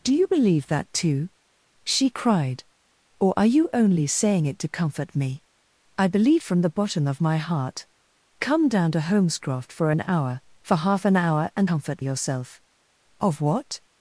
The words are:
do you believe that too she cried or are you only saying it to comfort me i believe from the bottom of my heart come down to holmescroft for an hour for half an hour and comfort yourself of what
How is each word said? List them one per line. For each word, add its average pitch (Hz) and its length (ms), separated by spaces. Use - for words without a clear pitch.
do 262 120
you 370 120
believe 202 400
that 156 260
too 151 360
she - 260
cried 156 540
or 190 180
are 196 80
you 294 260
only 190 360
saying 185 400
it 135 120
to - 200
comfort 151 360
me 135 280
i 190 120
believe 220 360
from 175 220
the 170 100
bottom 196 340
of 139 140
my 160 160
heart 156 480
come 311 280
down 185 260
to 165 80
holmescroft 156 680
for 156 200
an 156 120
hour 135 400
for - 160
half 190 260
an 190 140
hour 165 400
and 196 120
comfort 151 360
yourself 131 640
of 160 220
what 165 400